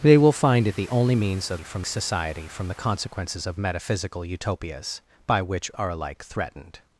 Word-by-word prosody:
They 150 0 +11
will 150 +1 +10
find 125 -6 +5
it 100 - -1
the 100 -1 -2
only 125 0 +4
means 95 -4 0
of 90 -3 -4
from 90 +4 -8
society 80 -2 -2
from 90 +4 -8
the 95 - -4
consequences - - -3
of 90 -1 -6
metaphysical 90 -1 -3
Utopias, 90 0 -5 0.3
by - - +5
which 90 -1 -3
Are 100 -3 -2
alike 80 -3 -7
threatened. - - -8
95 Hz, 180 wpm, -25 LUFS, 90-110 Hz, 0.3 s, They